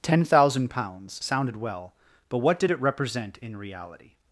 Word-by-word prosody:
Ten 165 0 +3
thousand 140 -4 +5
pounds 95 -5 -8
sounded 130 -4 -2
well, 95 -6 -9 0.4
but 125 - -2
what 165 +8 +3
did 185 0 +2
it 170 -5 -1
represent 125 -6 -3
in 115 -3 -13
reality? 95 -4 -15
125 Hz, 165 wpm, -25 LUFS, 100-140 Hz, 0.4 s, thousand